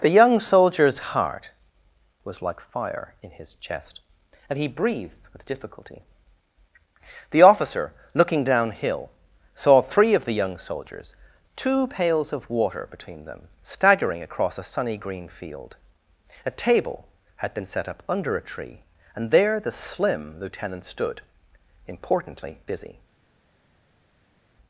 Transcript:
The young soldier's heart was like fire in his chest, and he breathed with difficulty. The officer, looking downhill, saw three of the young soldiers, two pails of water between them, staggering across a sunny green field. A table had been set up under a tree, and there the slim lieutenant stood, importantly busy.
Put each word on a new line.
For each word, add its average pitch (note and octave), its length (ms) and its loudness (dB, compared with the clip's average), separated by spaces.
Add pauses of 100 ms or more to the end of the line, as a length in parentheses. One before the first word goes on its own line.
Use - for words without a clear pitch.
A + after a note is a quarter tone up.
The D3+ 80 4
young A3+ 300 8
soldier's F3+ 580 4
heart - 540 -4 (720)
was G2 160 -12
like F2 180 -6
fire - 640 -10
in F#2+ 80 -18
his - 240 -20
chest, - 460 -12 (500)
and C#3 80 -4
he D3 100 -4
breathed C3 640 -6
with - 140 -20
difficulty. - 640 -14 (1200)
The D#3+ 140 8
officer, D3+ 500 4 (220)
looking D#3+ 280 2
downhill, A2+ 680 -2 (420)
saw C3+ 300 6
three G#3+ 320 4
of D#3 100 0
the B2 60 -4
young G2 260 -2
soldiers, - 580 -12 (400)
two C4+ 300 0
pails E3 480 -2
of C3+ 160 -8
water A2+ 400 -2
between D#2 360 -16
them, A1+ 160 -14 (200)
staggering F#2 640 2
across F2+ 340 -4
a F#2+ 60 -10
sunny A#2 340 -6
green F#2+ 300 -8
field. C#2+ 500 -14 (680)
A C3 40 -4
table - 540 -2 (300)
had - 180 -8
been G2 140 -8
set F2+ 200 -6
up F2 220 -12
under E3+ 260 -2
a - 120 -6
tree, B1+ 320 -12 (340)
and A2+ 180 -4
there G#3 280 4
the A#2+ 120 -6
slim D#2 680 -4
lieutenant F#2 460 -10
stood, - 340 -6 (680)
importantly - 760 -6
busy. - 340 -10 (1700)